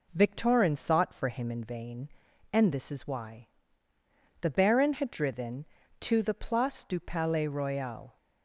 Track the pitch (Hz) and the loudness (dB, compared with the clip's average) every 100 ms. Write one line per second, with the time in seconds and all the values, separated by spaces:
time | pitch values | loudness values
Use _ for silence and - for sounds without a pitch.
0 | _ 165 208 - 233 247 185 147 - 160 | _ 2 2 2 2 4 4 0 2 2
1 | 180 - 131 117 117 117 110 120 120 120 | 2 -2 -4 -2 -4 -4 -6 -8 -8 -10
2 | 139 - _ _ - 220 214 135 - 139 | -12 -14 _ _ -2 4 4 2 -4 -8
3 | - 131 110 113 113 _ _ _ _ _ | -6 -6 -8 -14 -20 _ _ _ _ _
4 | _ _ _ _ 165 143 196 240 294 285 | _ _ _ _ 0 4 4 6 4 2
5 | 269 - 143 127 120 127 151 _ _ _ | -4 -2 -2 -2 -6 -6 -10 _ _ _
6 | - 226 214 208 - 226 269 - - 180 | 0 2 2 -4 -2 0 0 -4 -6 -6
7 | - 170 160 160 151 143 139 139 127 110 | -4 -2 0 0 0 -2 -2 -2 -4 -8
8 | 117 _ _ _ | -14 _ _ _